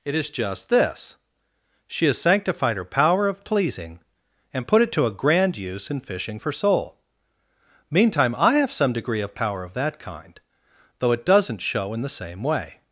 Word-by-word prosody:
It 140 +1 -4
is 155 -2 -1
just 115 -9 -5
this: 245 - +1 0.7
she - - -1
has - - +2
sanctified 180 - +2
her 90 - -6
power 165 - +3
of 200 0 -4
pleasing, 95 - -3 0.5
and 130 -1 -5
put 220 +1 +6
it 235 -1 +2
to - - +2
a 115 - -1
grand 165 - +2
use 95 +5 -7
in 140 - -3
fishing 105 -3 -7
for 150 +7 -4
soul. 190 +7 0 0.9
Meantime, 175 - +3
I - - +5
have 285 -4 +2
some 135 -4 +2
degree 115 -2 -3
of 100 0 -8
power 100 -5 -3
of 90 0 -14
that - - -3
kind, - - -14 0.6
though 125 -1 +2
it 120 0 -1
doesn't 185 - +4
show 100 +2 -2
in 115 - -5
the 140 - -4
same 95 -8 -6
way. 155 +3 -3
135 Hz, 185 wpm, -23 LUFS, -, 0.9 s, put